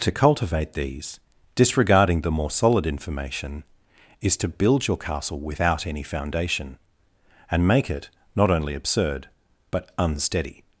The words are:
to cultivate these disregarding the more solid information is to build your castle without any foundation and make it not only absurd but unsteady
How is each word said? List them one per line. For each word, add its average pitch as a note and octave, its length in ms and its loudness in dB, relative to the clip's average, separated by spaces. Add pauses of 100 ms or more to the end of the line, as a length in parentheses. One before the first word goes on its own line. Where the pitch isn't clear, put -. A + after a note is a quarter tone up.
to A2 100 0
cultivate F#2+ 600 0
these C#2 460 -8 (340)
disregarding G2 680 4
the E2 100 -2
more D2+ 180 -2
solid A2+ 380 2
information C#2+ 760 -8 (560)
is F#2+ 180 0
to - 100 -2
build A2 400 2
your F2+ 100 0
castle D2+ 420 -6
without D#2 460 -2
any D2 160 -6
foundation D2+ 800 -6 (720)
and E2+ 160 4
make A#2 200 4
it C#2+ 220 -8 (260)
not G2+ 140 4
only D2+ 240 0
absurd C#2+ 540 -2 (420)
but - 300 -6
unsteady D#2+ 640 -4 (160)